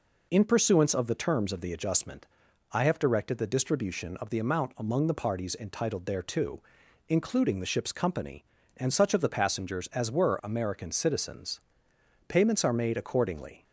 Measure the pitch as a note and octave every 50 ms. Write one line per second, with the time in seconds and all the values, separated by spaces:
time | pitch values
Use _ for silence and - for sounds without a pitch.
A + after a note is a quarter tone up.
0 | _ _ _ _ _ _ E3+ F#3+ G#3+ G#3+ A#3 A3 - - G3+ D#3+ D3+ - - C3+
1 | A#2+ A2+ A#2 - - F3 E3 B2 G2+ F#2 G2 E2+ F2+ F2+ E2+ D#2+ - G2+ F2+ -
2 | - C3+ C3 - - _ _ _ _ _ _ _ _ _ - A2 B2+ D3+ D#3+ -
3 | - C3+ A#2 G#2+ - - C3 A2+ A2+ G2+ - C3 - - D#3+ C3+ A2+ F#2 F2 -
4 | - E2 F2+ - A#2+ G#2 A#2+ A2+ A2 B2 D#3 E3 C#3+ B2+ - - A2 G#2+ A#2+ C3+
5 | D3+ D#3+ D#3 - - A#2 F#2+ F2+ F#2 F#2 - - A2 F#2+ - - A#2 A2+ G#2 F2+
6 | F2 G#2+ G2+ F#2 - - - E3+ C3 C#2+ C#2 - _ - _ _ - _ _ _
7 | _ _ D#3+ D#3+ - - - B3+ C4 E3 G2+ F#2+ F2+ - - A#2+ - - - -
8 | - F3+ F3+ - D#2+ C#2+ C2+ D2+ _ _ _ _ _ _ _ - B2+ C3 - -
9 | G3+ - - F#3+ D3+ A2+ - - G2+ G2 - - F#2+ F2 F#2+ F#2 F2+ - - B2+
10 | A#2+ A2+ A#2+ E3 F#3 C3+ G2 - - G#2 A2 A#2 A#2 G#2 G2 - - E2 - -
11 | - E3 C#3 - - - - - E2+ - - - _ _ _ _ _ _ _ _
12 | _ _ _ _ _ _ - E3+ G#3 A3+ A3 - - C#3 A#2 A#2 A#2 A2+ A#2 A2+
13 | - - - B2+ A#2+ F#2+ E2+ D2 C#2 - - - _ _